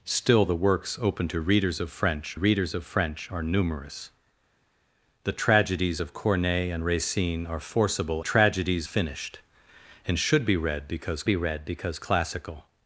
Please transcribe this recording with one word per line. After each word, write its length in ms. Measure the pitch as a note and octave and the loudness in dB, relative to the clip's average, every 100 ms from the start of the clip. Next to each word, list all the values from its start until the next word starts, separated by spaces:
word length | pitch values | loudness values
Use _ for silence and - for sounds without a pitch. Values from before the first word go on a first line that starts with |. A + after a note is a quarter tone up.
Still 400 | - - - A#2 | -4 -2 4 4
the 100 | F2+ | 4
works 420 | E2+ G2 F2+ - - | 2 2 2 -2 -2
open 280 | A2 - F2 | -2 0 -4
to 120 | E2+ | -2
readers 400 | D#2+ G#2 F#2 E2+ | 2 2 2 -2
of 120 | E2+ | -8
French 480 | - F#2+ D#2 - | -2 -2 -2 -8
readers 400 | - G2+ G2+ F2 | 0 2 2 0
of 120 | F2+ | -6
French 460 | D#2 G#2 E2 D#2 - | -2 -2 -2 -4 -8
are 100 | F2 | -6
numerous. 720 | D#2+ F#2+ F2 D2+ C#2+ - - _ _ _ _ _ _ _ _ _ _ _ | 0 0 0 -2 -10 -16 -18 _ _ _ _ _ _ _ _ _ _ _
The 80 | - | -6
tragedies 680 | - - G#2+ F#2+ F2+ F#2 E2 | -2 6 6 6 0 0 -2
of 140 | E2 | -6
Corneille 600 | - G#2+ F#2 F2+ F2+ F2+ | -2 0 2 2 0 0
and 100 | E2+ | -2
Racine 640 | E2 E2+ - - F2 E2 E2 | 0 0 0 0 0 -2 -4
are 140 | D#2+ | -6
forcible 640 | - A2+ G#2 - D#2 D#2+ | -2 2 2 0 -2 -2
tragedies 680 | E2 A#2 G#2+ F2+ F2+ F2+ | 2 4 4 4 0 -2
finished, 560 | D#2 A2 D#2+ C2+ - - _ _ _ - - - | -2 -2 -2 -6 -12 -14 _ _ _ -20 -20 -12
and 140 | - E2+ | -4 -2
should 260 | - D3+ | 2 2
be 120 | A2 F2+ | 2 0
read 300 | D#2+ D2 D2 | 0 -4 -6
because 360 | E2 - D#2 | -8 -6 -4
be 120 | - F#2 | 0 0
read 280 | E2 D#2 | 0 -4
because 340 | D2+ E2+ F2+ E2 | -6 -6 -6 -8
classical. 680 | - F#2 D#2+ E2 - D2+ - _ | -2 0 0 -6 -10 -14 -18 _